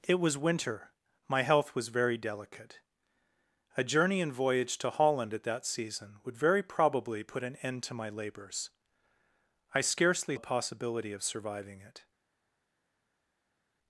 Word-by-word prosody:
"It 180 - +6
was 165 -5 +2
winter. 160 - -1 0.4
My 135 -1 +3
health 150 +1 +4
was 120 -2 -2
very 120 0 +2
delicate. 105 -3 -10 1.0
A 130 - +3
journey 155 +9 +4
and 160 -6 -1
voyage 130 -1 +1
to - - -1
Holland 145 -8 +3
at 110 - -6
that 120 +2 -4
season 105 -2 -5
would 125 - -9
very 185 +11 +4
probably 130 - +1
put 130 +3 -7
an 125 +2 -6
end 130 -3 -6
to - - -5
my 110 -2 -6
labors. 105 -2 -7 1.0
I - - +4
scarcely 175 -4 +3
a 135 - -3
possibility 115 -2 -3
of 100 -2 -10
surviving 100 -2 -5
it. 110 +3 -20
120 Hz, 140 wpm, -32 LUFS, 110-145 Hz, 1.0 s, It